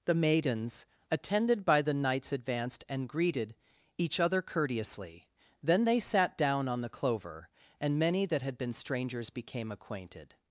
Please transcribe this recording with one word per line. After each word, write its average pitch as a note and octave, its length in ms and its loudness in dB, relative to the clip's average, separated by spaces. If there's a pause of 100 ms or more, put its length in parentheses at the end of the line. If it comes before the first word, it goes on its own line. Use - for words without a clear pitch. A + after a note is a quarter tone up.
The E3+ 100 4
maidens, D3 680 2 (260)
attended G#3+ 520 2
by D3+ 180 6
the D3 120 0
knights, C3+ 380 0
advanced B2 580 -4
and C3 180 -4
greeted C#3 480 -2 (420)
each E3+ 220 -2
other F3+ 220 2
courteously; A2 880 -4 (320)
then E3+ 220 4
they A#3 160 4
sat - 380 0
down C#3 300 2
on B2 140 -2
the A#2+ 80 -4
clover, F#2 600 -2 (300)
and D3 200 0
many F3+ 260 2
that D#3 160 0
had C3 160 -6
been A#2+ 160 -2
strangers B2 560 -4
became A#2 420 -6
acquainted. F2+ 640 -10 (160)